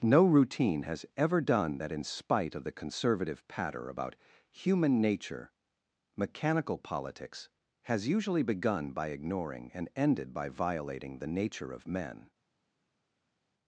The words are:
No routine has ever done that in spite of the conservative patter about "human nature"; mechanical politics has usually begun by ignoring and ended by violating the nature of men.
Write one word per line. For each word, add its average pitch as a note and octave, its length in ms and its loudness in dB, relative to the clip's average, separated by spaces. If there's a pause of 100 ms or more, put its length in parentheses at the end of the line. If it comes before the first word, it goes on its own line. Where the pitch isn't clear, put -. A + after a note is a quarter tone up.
No C3 200 8
routine C3+ 600 6
has D#2+ 220 -6 (100)
ever E3 260 2
done F#2+ 400 2
that D2+ 140 -6
in D2+ 120 -4
spite - 500 -2
of C2+ 120 -8
the C#2+ 100 -6
conservative F2 760 -2
patter B1+ 400 -6
about C2 300 -6 (340)
"human D#3 500 2
nature"; G2 520 -2 (640)
mechanical D3+ 600 0
politics - 720 -8 (340)
has A2+ 260 0
usually F#3+ 340 2
begun F#2+ 480 0
by D#2 160 -4
ignoring D2 680 -6
and F2 220 -6
ended G2+ 380 0
by D2 160 -4
violating C#2 680 -4
the C#2+ 100 -6
nature F2 420 -4
of B1 160 -12
men. C#2 420 -6 (1400)